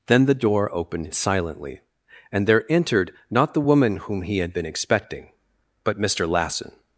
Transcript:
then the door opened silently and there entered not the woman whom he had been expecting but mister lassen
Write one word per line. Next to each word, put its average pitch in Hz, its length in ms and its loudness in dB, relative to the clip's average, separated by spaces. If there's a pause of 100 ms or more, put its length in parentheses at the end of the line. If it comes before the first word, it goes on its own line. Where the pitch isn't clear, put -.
then 127 180 6
the 139 100 4
door 104 380 0
opened 85 400 -6
silently 85 680 -4 (500)
and 101 160 -2
there 110 220 4
entered 127 420 0 (180)
not 131 240 0
the 156 80 0
woman 139 380 2
whom 98 240 -6
he 98 160 -4
had 87 160 -4
been 85 120 -4
expecting 78 640 -4 (520)
but 104 160 -2
mister 98 280 -2
lassen 82 520 -4 (200)